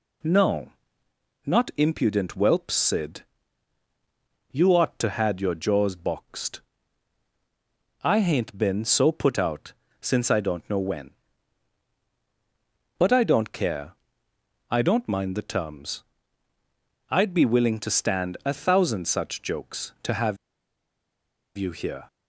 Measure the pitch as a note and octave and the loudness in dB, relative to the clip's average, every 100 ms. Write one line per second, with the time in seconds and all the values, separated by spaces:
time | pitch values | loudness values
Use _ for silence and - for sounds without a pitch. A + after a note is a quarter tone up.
0 | _ _ D#3 F#3+ D3+ D#2+ C2 _ _ _ | _ _ 2 4 4 0 -6 _ _ _
1 | _ _ _ _ - F#3+ B3 - D3+ D#3+ | _ _ _ _ 0 0 0 0 0 2
2 | A2+ G2+ F#2 F#2+ G2+ F3+ - - - F2+ | 0 0 -4 0 2 2 -2 -2 -2 -2
3 | D2+ - - _ _ _ _ _ _ _ | -4 -12 -20 _ _ _ _ _ _ _
4 | _ _ _ _ _ C3 F#3 F3 E3 _ | _ _ _ _ _ 2 4 4 2 _
5 | A2 - A2 F#2 F#2+ E2+ G#2+ G2+ G2+ F2 | -4 0 0 0 -2 -2 2 2 2 -2
6 | F2 D#2+ _ - - - _ _ _ _ | -6 -6 _ -12 -12 -12 _ _ _ _
7 | _ _ _ _ _ _ _ _ _ _ | _ _ _ _ _ _ _ _ _ _
8 | D3 G#3 F#3 C#3 A2+ G2 G2+ G2 A2+ - | 0 2 2 0 -2 -2 0 0 -2 2
9 | C#3 D#3+ C#3+ B2 F2 D2+ - _ _ _ | 2 4 0 2 -2 -4 -14 _ _ _
10 | - B2 A#2 A2 G2 F2 - G2+ F#2+ D#2+ | -2 -2 2 0 2 -4 -2 -2 -2 -4
11 | C2+ _ _ _ _ _ _ _ _ _ | -8 _ _ _ _ _ _ _ _ _
12 | _ _ _ _ _ _ _ _ _ _ | _ _ _ _ _ _ _ _ _ _
13 | F#3+ B3+ G3 B2+ G#2+ - F#2+ D2+ D2+ _ | 2 4 4 2 0 -2 -2 -2 -8 _
14 | _ _ _ _ _ _ _ A#2+ B2+ A#3 | _ _ _ _ _ _ _ 0 2 0
15 | A#3+ G2 F#2+ F#2+ - F#2+ D#2 D2 D2 - | 0 -4 -2 -6 -4 -6 -6 -12 -14 -14
16 | _ _ _ _ _ _ _ _ _ _ | _ _ _ _ _ _ _ _ _ _
17 | _ D3 G3+ F3 B2+ A#2+ A#2+ A2 A2 - | _ 0 0 2 4 4 2 -2 -4 -2
18 | - F#2+ F2+ F2+ C#3 D3+ - F#3+ E3+ G#2 | -2 -2 -4 -4 -6 -4 0 2 2 -2
19 | E2+ - E2 - - D#2+ - - - _ | -2 -4 -4 -8 -6 -8 -8 -14 -14 _
20 | - G#2 A#2 G2+ _ _ _ _ _ _ | -6 -2 -4 -4 _ _ _ _ _ _
21 | _ _ _ _ _ G2+ F#2+ E2 F2+ C2+ | _ _ _ _ _ -6 -6 -4 -8 -8
22 | C#2 _ | -14 _